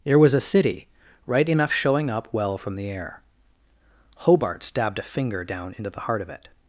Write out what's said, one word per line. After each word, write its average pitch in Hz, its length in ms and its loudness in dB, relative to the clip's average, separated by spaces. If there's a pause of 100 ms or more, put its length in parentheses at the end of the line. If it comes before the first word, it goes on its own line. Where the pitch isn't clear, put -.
There 143 160 4
was 147 140 8
a 139 60 4
city, 127 480 0 (380)
right 139 240 2
enough 151 240 2
showing 143 360 0
up 113 220 -4
well 101 260 -2
from 98 180 -8
the 101 140 -6
air. 92 320 -10 (960)
Hobart 123 440 2
stabbed 107 360 -4
a 98 40 -8
finger 110 420 -6
down 90 340 -10
into 101 120 -8
the - 100 -14
heart 113 200 -4
of 87 80 -10
it. - 220 -18 (180)